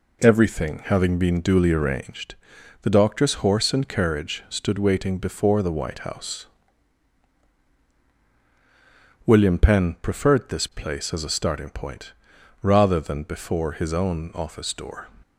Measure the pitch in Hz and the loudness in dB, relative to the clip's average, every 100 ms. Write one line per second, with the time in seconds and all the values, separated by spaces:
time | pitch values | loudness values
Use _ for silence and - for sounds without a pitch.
0 | _ _ 120 107 110 - 78 - - 98 | _ _ 4 6 2 0 -6 -6 -2 2
1 | 90 87 90 87 90 92 87 80 71 65 | 2 2 2 2 2 4 4 2 0 -4
2 | - - - - _ - - - - 101 | -8 -16 -18 -18 _ -20 -20 -6 2 4
3 | 104 - - - 101 104 - 135 135 - | 4 2 -2 0 0 0 0 -2 -2 -2
4 | 87 76 - - - - - 98 101 95 | -2 -4 -8 -12 -10 -6 -4 0 2 0
5 | 95 92 92 - 104 104 90 78 64 - | -2 -4 -6 -2 0 2 0 -4 -6 -10
6 | - - - - - _ _ _ _ _ | -12 -12 -12 -14 -16 _ _ _ _ _
7 | _ _ _ _ _ _ _ _ _ _ | _ _ _ _ _ _ _ _ _ _
8 | _ _ _ _ _ _ _ _ _ _ | _ _ _ _ _ _ _ _ _ _
9 | _ _ - 107 101 87 - 104 87 78 | _ _ 4 6 6 4 4 4 2 -4
10 | - 92 143 135 - 80 - - - 71 | -8 -2 2 2 0 -8 -8 -8 -10 -8
11 | - 85 78 - 90 73 71 - 71 65 | -6 -6 -6 -4 -4 -4 -10 -12 -12 -14
12 | - _ _ _ - _ 98 101 101 87 | -20 _ _ _ -20 _ 2 4 4 2
13 | 73 73 78 80 - 87 80 - 82 82 | -2 -8 -8 -12 -6 -4 -4 -4 -4 -2
14 | 95 82 82 87 78 - 73 - 65 - | -2 -4 -8 -8 -10 -8 -10 -10 -12 -14
15 | - - _ | -18 -20 _